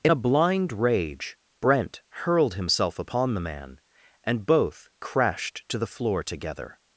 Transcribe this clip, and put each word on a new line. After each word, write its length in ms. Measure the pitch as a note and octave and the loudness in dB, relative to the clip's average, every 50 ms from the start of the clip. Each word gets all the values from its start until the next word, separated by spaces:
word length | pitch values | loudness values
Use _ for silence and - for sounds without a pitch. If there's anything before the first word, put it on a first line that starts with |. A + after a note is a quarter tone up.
| - | 4
In 100 | E3 | 2
a 60 | E3 | 2
blind 560 | C3 A2 B2 C3 D3 E3 F3+ F#3+ F#3+ F#3 E3 | 4 2 2 4 4 4 4 2 0 0 -2
rage 680 | A#2+ G2+ A#2 B2 A#2+ G2 E2+ D#2 C#2+ C#2 - - - _ _ _ _ _ | -2 0 2 2 4 2 0 -2 -6 -10 -12 -14 -14 _ _ _ _ _
Brent 440 | - B2+ C#3 C3 F#2 - - - _ _ | 2 2 4 2 0 -4 -8 -18 _ _
hurled 440 | - - - E3+ F3 E3+ D3+ A#2 F2 | -14 -8 -2 0 2 4 2 2 0
himself 460 | G2 F#2 E2+ - - G2+ F2 - - | -2 -2 -2 0 0 0 -2 -2 -6
upon 340 | E2+ - - A#2+ C3 B2+ A2+ | -8 -4 -2 -2 0 0 -2
the 80 | F#2 | -2
man, 400 | E2+ E2 D2+ C#2+ C#2 C2 C2 _ _ _ _ _ _ _ _ _ _ | -4 -6 -8 -10 -12 -14 -16 _ _ _ _ _ _ _ _ _ _
and 220 | A2+ A#2+ A2+ G2 | -4 -4 -2 2
both 440 | - E3 D#3 G#2+ D2+ - - - _ _ _ | 4 4 4 4 0 -4 -10 -20 _ _ _
crashed 640 | - - - C3+ B2 G#2 E2+ - - - _ - _ - | -14 -4 0 2 2 2 0 -2 -10 -10 _ -14 _ -8
to 100 | - A2 | -4 -4
the 80 | A2+ | -4
floor 340 | - - - B2 A2+ G2 E2+ | -6 -6 -4 -2 -2 -2 -2
together. 580 | D#2 - F2 C#2+ E2 D#2+ D2 C#2 B1 A#1 - _ _ _ _ | -2 -6 -8 -8 -8 -8 -8 -8 -12 -14 -14 _ _ _ _